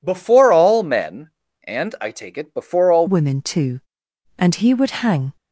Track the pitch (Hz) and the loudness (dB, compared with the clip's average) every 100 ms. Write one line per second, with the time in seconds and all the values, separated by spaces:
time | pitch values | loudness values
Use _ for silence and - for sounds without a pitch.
0 | 147 180 - 247 262 165 180 226 175 117 | -6 -8 2 4 6 6 4 2 0 -2
1 | 80 101 156 _ _ _ - 113 196 - | -4 -12 -20 _ _ _ -12 -8 -8 -8
2 | 107 - 98 135 151 127 - 175 180 170 | -12 -12 -14 -14 -12 -14 -4 0 2 2
3 | 170 185 143 135 - 175 135 127 _ _ | 2 0 -2 -4 -6 -4 -4 -6 _ _
4 | _ _ _ - 180 - 226 254 269 - | _ _ _ -2 -2 0 0 0 -2 -2
5 | 240 156 131 - _ | -2 -2 -4 -10 _